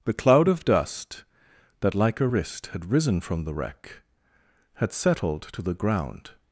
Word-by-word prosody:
The 115 - 0
cloud 135 - +6
of 185 -3 +2
dust, - - 0 0.6
that 100 - +1
like 110 +2 +1
a 135 - +3
wrist 115 -8 -2
had 85 +3 -10
risen 135 - +3
from 85 -2 -5
the 80 0 -7
wreck, 75 - -10 0.7
had - - -3
settled 85 - 0
to - - -8
the 90 -1 -2
ground. 95 - -4
105 Hz, 165 wpm, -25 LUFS, 85-135 Hz, 0.7 s, cloud